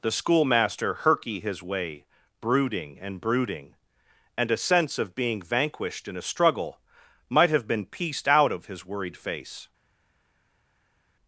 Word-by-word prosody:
The 110 - -1
schoolmaster 135 -6 +3
herky 105 -4 +2
his 100 -3 -5
way, 90 -5 -5 0.4
brooding 120 - 0
and 95 -1 -9
brooding, 115 - -2 0.6
and 120 -1 0
a 115 - +2
sense 175 -5 +2
of 95 -3 -3
being 115 -6 -2
vanquished 150 - -2
in - - -8
a - - -8
struggle - - +1 0.5
might 170 - +6
have 150 -8 +1
been 105 -3 -1
pieced 160 - -5
out 145 +1 +7
of - - -6
his 95 -4 -11
worried 95 -1 -7
face. - - -8
115 Hz, 140 wpm, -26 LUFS, 95-140 Hz, 0.6 s, out